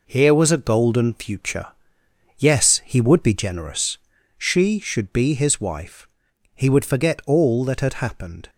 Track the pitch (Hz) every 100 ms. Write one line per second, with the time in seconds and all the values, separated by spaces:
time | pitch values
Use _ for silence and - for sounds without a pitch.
0 | _ 127 143 151 160 160 - 113 120 117
1 | 120 110 - 101 - - 85 _ _ _
2 | _ _ _ _ 143 139 - - - 127
3 | 117 131 120 104 101 87 78 67 - -
4 | _ _ _ _ - 180 196 214 - -
5 | 101 120 131 139 143 - 98 76 87 -
6 | - _ _ _ _ _ 131 139 - 135
7 | 160 151 - 151 147 117 131 131 135 -
8 | 120 - 92 82 -